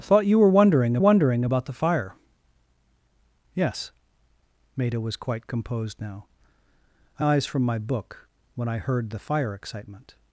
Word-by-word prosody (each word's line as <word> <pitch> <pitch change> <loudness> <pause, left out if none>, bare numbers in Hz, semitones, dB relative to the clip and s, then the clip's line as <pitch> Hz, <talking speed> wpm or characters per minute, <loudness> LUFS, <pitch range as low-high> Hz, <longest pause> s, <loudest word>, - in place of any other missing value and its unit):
"Thought 205 +1 +4
you 210 +2 +5
were 205 -2 +8
wondering 150 -12 +5
wondering 145 -13 +4
about 125 0 -1
the 135 - -8
fire?" 140 - -2 1.4
"Yes," - - -3 0.9
Maida 120 -3 -2
was 110 -1 -5
quite 115 0 -7
composed 115 -2 -7
now. 105 -2 -11 0.9
"I 150 - -2
eyes 150 -2 +2
from 135 -3 -2
my 120 -2 -1
book 110 -1 -8 0.3
when 120 -1 -5
I 115 - -4
heard 120 -1 -3
the 110 0 -9
fire 140 -5 -3
excitement." 100 0 -15
120 Hz, 145 wpm, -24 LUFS, 110-150 Hz, 1.4 s, were